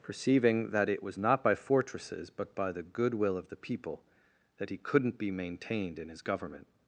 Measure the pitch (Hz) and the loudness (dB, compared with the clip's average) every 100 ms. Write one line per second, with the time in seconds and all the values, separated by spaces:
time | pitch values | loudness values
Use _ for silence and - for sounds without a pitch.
0 | - 101 - 135 117 113 107 107 101 101 | -12 -2 4 6 6 4 0 0 2 0
1 | 101 95 107 131 113 98 - 135 127 - | -2 -2 2 4 4 2 4 2 2 -8
2 | - 87 87 - 101 - 95 87 85 117 | -10 -10 -10 -8 -8 -2 -2 -4 -8 0
3 | 120 113 104 92 85 95 - 120 - 73 | 0 2 0 0 -6 -14 -8 -6 -6 -10
4 | _ _ _ _ _ _ 98 98 - 143 | _ _ _ _ _ _ -8 -6 2 2
5 | 123 - 104 92 87 87 - 113 95 80 | 2 -2 -4 -4 -6 -8 -4 -4 -4 -6
6 | 80 82 - 98 85 73 - _ | -12 -10 -4 -4 -6 -12 -18 _